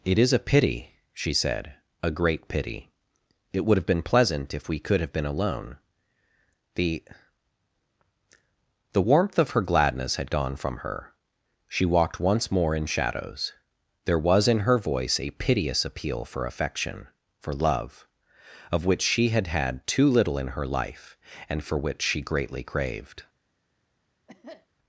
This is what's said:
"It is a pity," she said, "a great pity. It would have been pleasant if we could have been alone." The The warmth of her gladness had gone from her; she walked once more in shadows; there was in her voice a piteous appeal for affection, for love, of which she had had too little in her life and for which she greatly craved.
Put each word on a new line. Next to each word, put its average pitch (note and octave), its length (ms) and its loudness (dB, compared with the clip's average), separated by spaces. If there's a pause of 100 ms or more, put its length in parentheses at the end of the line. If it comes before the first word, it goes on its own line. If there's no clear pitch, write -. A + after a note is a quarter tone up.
"It F#2 140 2
is B2 160 4
a A#2+ 60 2
pity," F2+ 560 0 (180)
she - 200 -4
said, A#1 420 -2 (260)
"a E2+ 80 0
great E2 380 0
pity. A1+ 440 -6 (600)
It F#2+ 140 -2
would G#2+ 100 6
have F2+ 100 0
been E2+ 160 2
pleasant F2 520 0
if D2 160 -8
we D#2 100 -2
could F#2+ 220 0
have D#2 100 -6
been D2+ 140 -2
alone." D2+ 520 -4 (1000)
The E2+ 280 -2 (1900)
The G2 80 4
warmth D3 400 2
of D3+ 120 2
her A#2 100 2
gladness D2 540 2
had C#2+ 160 -4
gone C2+ 240 -2
from C2 220 -6
her; G1+ 380 -10 (520)
she - 160 -2
walked E2+ 360 2
once G2 320 0
more E2 240 2
in D#2 100 -2
shadows; - 680 -4 (520)
there E2+ 140 2
was F2+ 280 4
in A#2 120 4
her A#2+ 180 2
voice C#2 420 -2
a C#2+ 120 -4
piteous E2+ 520 0
appeal C2 420 -6
for B1+ 200 -6
affection, A1+ 600 -6 (320)
for D2+ 140 -6
love, C#2 540 -2 (640)
of E2+ 140 0
which F#2 160 4
she - 280 0
had A2 180 0
had C2+ 400 -2
too C#3 200 4
little G2+ 300 4
in C2+ 120 -4
her C#2 180 -4
life B1+ 500 -6 (320)
and D2+ 140 -2
for - 160 -2
which C#2+ 240 -4
she - 180 -2
greatly C2+ 420 -4
craved. A#1+ 600 -6 (1700)